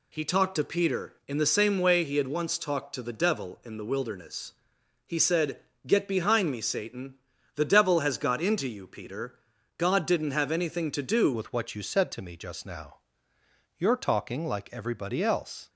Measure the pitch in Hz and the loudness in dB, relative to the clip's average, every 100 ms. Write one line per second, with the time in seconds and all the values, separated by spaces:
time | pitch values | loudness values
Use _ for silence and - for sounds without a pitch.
0 | _ - 151 185 185 175 - 175 170 120 | _ -6 0 2 2 2 0 2 2 0
1 | 87 _ - 147 147 - 208 190 180 180 | -4 _ -6 0 2 4 4 4 4 4
2 | 147 143 131 160 170 - - 143 - - | 2 0 0 -2 -2 -4 -2 -4 -4 -8
3 | 117 110 175 131 92 - 120 107 107 135 | -6 0 2 2 -4 -10 -10 -8 -2 -2
4 | 120 95 80 - - _ _ _ _ _ | -2 -6 -8 -12 -12 _ _ _ _ _
5 | _ 165 - 170 147 120 _ _ 123 196 | _ -2 2 2 0 -4 _ _ 2 2
6 | 196 190 175 220 175 120 - 117 110 123 | 2 0 4 4 2 0 -2 -4 -6 -10
7 | 135 - _ _ _ - 143 208 185 175 | -12 -14 _ _ _ -2 4 6 6 4
8 | 143 123 139 123 185 214 135 104 92 - | 2 0 0 0 0 0 -2 -8 -12 -14
9 | 92 98 127 _ _ _ _ - 175 196 | -10 -8 -8 _ _ _ _ -2 2 2
10 | 151 175 151 131 127 165 175 175 160 147 | 2 2 2 0 0 0 -2 -2 -2 -4
11 | 135 233 175 113 - 120 110 107 - 196 | 0 4 4 2 -2 -4 -2 -6 0 0
12 | 165 - 92 85 92 85 101 82 76 - | 0 -4 -10 -10 -10 -10 -10 -10 -10 -16
13 | _ _ _ _ _ _ _ _ 185 247 | _ _ _ _ _ _ _ _ 0 2
14 | - 110 - 131 165 104 - - 110 110 | 2 0 0 -4 -2 -4 -4 -6 -4 -4
15 | 101 127 214 101 - - - | -4 -2 0 -2 -4 -16 -16